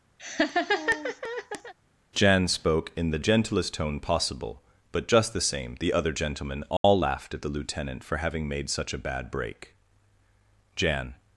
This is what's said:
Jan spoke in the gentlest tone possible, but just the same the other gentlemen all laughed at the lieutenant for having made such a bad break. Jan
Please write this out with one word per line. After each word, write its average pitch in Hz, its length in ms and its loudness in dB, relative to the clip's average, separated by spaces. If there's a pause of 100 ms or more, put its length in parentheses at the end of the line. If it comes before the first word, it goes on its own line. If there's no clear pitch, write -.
(2250)
Jan 95 320 6
spoke 80 500 0
in 82 140 0
the 78 80 0
gentlest 107 560 2
tone 73 240 -4
possible, 65 640 -2 (300)
but - 160 -2
just 110 240 6
the 90 80 -2
same 62 400 -4
the 85 120 2
other 82 200 2
gentlemen 71 580 -4
all 101 300 6
laughed 69 360 0
at - 100 -10
the 76 60 -4
lieutenant 71 540 -6
for 78 140 -4
having 78 320 -2
made 71 200 -4
such - 240 -4
a 69 60 -6
bad 64 340 -6
break. 60 420 -6 (1000)
Jan 67 440 -2 (180)